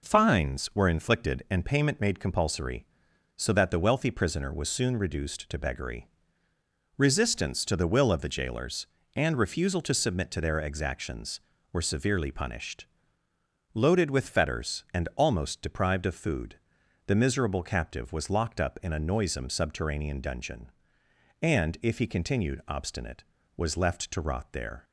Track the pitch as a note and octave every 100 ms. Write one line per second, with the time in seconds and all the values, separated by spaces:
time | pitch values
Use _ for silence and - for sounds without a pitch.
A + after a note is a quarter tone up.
0 | - G#3+ A3 A2 C#2+ C2+ - G#2 F#2+ D#2+
1 | - - - C2 - F2+ - C#3+ D3 D3
2 | G#2 F2+ G2 F2 D#2 - C2 B1 - _
3 | _ _ _ - - G2+ F#2 F2 G2+ C3
4 | C3 - E2+ D#2+ C2+ D#2+ D2 - B2+ A#2+
5 | F#2+ D2 C#2+ - - - C2+ B1 B1+ A#1+
6 | - _ _ _ _ _ _ _ _ -
7 | C#3 D3 A#3 - C#2+ B1 - F2+ E2+ A#2
8 | C3+ E2 D2 - B1+ A#1 B1 - - _
9 | _ - D#3 C#3+ G2+ - F#3+ F#3 - C3+
10 | A#2 F2+ E2+ - D#2+ D#2 D2+ D2 D2 C2
11 | - A#1 A1 - _ _ _ F2+ - D2
12 | G2+ G2 C#2+ - C2 A#1 - - - _
13 | _ _ _ _ _ _ _ A2 C3+ F3+
14 | D#3 C3+ - - D2+ A#1+ A#1 - _ F#2+
15 | E2 - D3+ F#2+ D2 - - - F#2 F#2+
16 | F#2 E2 E2+ C2+ A1 - _ _ _ _
17 | - G2+ C3 C3 A#2 F#2 F2 F#2+ D#2 C#2+
18 | A#1+ D#2+ - G2 A2+ - C#2+ - F2+ D#2
19 | D#2 G#2+ F#2 - B1+ - D#2 - D#2 D2
20 | D2 C#2 C#2 B1 - A#1 A#1+ _ _ _
21 | _ _ _ _ E3 C3+ D#2+ E2+ A#2 -
22 | A#2 G2 E2 C3 D#2+ C2+ - C#2+ - D2
23 | A#1 A#1+ _ _ _ - E2 E2+ F2+ -
24 | - - D2+ B1 - C2 A1+ A1+ _